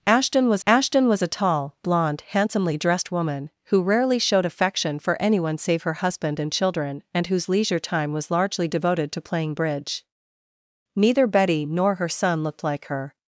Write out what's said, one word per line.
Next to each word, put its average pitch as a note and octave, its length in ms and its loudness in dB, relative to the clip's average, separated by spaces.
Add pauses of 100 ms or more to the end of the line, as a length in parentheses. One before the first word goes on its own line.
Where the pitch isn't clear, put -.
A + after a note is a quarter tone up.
Ashton B3+ 420 4
was G#3 180 2
ashton C4 420 4
was G#3 140 2
a F3 60 0
tall, D#3 540 -2
blonde, E3 460 0
handsomely G3 480 0
dressed F3 340 -2
woman, D#3 400 -4 (160)
who F#3+ 160 2
rarely A#3+ 360 2
showed G3 260 2
affection E3 560 -2
for - 220 -2
anyone E3+ 360 2
save E3 260 -2
her D#3+ 180 -4
husband D#3+ 360 -2
and D3+ 140 -4
children D3+ 500 -2 (120)
and F3 140 -2
whose F3+ 200 -2
leisure F#3 320 0
time D3+ 320 -2
was D3+ 180 -4
largely F3 380 0
devoted E3 440 0
to E3 100 -8
playing D#3 320 -4
bridge. D3 500 -4 (920)
Neither B3 300 4
Betty F3+ 380 2
nor F3 320 0
her E3+ 140 -4
son E3 340 -2
looked D#3 200 -6
like D3 220 -4
her. C#3 280 -6 (200)